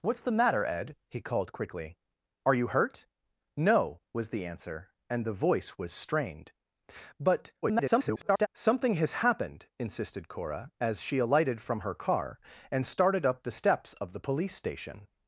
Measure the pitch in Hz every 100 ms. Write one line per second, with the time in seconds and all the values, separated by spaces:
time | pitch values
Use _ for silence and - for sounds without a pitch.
0 | 185 240 - 220 240 120 71 85 117 147
1 | _ 117 - 117 92 - 104 87 80 -
2 | _ _ _ _ 135 127 120 135 240 -
3 | _ _ _ _ _ - 170 220 85 85
4 | _ 117 110 110 87 85 - 80 - _
5 | _ 120 113 95 160 117 - - 87 -
6 | - 156 113 78 - _ _ _ - -
7 | - _ 147 175 - _ - 220 131 247
8 | - 110 - 196 208 - - 262 247 175
9 | 160 - 240 226 80 71 - _ 113 -
10 | 107 101 82 - 80 76 127 _ 117 107
11 | - 135 117 147 147 113 - 113 98 90
12 | - 135 69 - - - - 131 127 -
13 | 185 190 139 127 123 - 104 85 - -
14 | 92 92 - 139 190 - 92 71 - 101
15 | 101 _